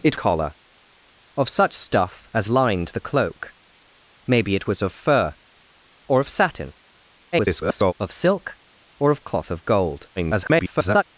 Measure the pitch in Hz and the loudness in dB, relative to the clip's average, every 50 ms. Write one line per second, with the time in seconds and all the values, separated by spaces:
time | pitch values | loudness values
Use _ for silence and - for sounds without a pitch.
0 | - 156 - - - 107 87 80 80 73 - _ _ _ _ _ _ _ _ _ | 2 0 0 2 0 0 0 0 -2 -4 -6 _ _ _ _ _ _ _ _ _
1 | _ _ _ _ _ _ _ - 131 - - - 196 - - - - - - 104 | _ _ _ _ _ _ _ -4 -2 0 2 2 2 2 0 -2 -2 0 2 0
2 | 90 90 - - - - - 113 101 107 117 131 131 117 101 90 85 - - - | 0 0 -4 -18 -20 -6 -4 -4 -2 2 2 2 2 2 0 0 -2 -4 -6 -8
3 | - - - 139 110 85 - _ - - - _ _ _ _ _ _ _ _ _ | -8 -2 -2 -2 -2 -2 -4 _ -16 -18 -18 _ _ _ _ _ _ _ _ _
4 | _ _ _ _ _ - 123 120 101 101 98 98 - - 101 - 101 92 - - | _ _ _ _ _ 0 2 2 2 2 -2 -2 0 -2 -2 -2 -2 -4 -6 -4
5 | - 156 143 123 92 78 - _ _ _ _ _ _ _ _ _ _ _ _ _ | 0 2 2 2 2 0 -4 _ _ _ _ _ _ _ _ _ _ _ _ _
6 | _ - 139 127 139 - - - 196 165 - - 71 67 - _ _ _ _ _ | _ 0 0 2 2 0 0 0 0 0 0 -8 -12 -12 -12 _ _ _ _ _
7 | _ _ _ _ _ _ - 170 110 98 85 - - 90 - - 104 92 87 _ | _ _ _ _ _ _ 0 0 2 2 0 0 -2 -4 0 2 0 0 0 _
8 | 104 92 - - - 175 202 185 _ - - _ _ _ _ _ _ _ _ _ | -6 -6 -4 0 2 2 0 0 _ -14 -16 _ _ _ _ _ _ _ _ _
9 | 143 147 147 - _ - - 90 78 - 87 82 _ - 113 101 92 80 71 71 | 2 2 2 0 _ -6 -4 -4 -4 -4 -8 -8 _ 0 2 2 2 0 -2 -8
10 | - _ _ 95 85 80 107 101 - - 156 165 180 - - - - - - 208 | -14 _ _ -4 -2 0 -2 -2 0 2 0 0 0 -2 -4 -4 -2 2 0 0
11 | 185 _ _ | 0 _ _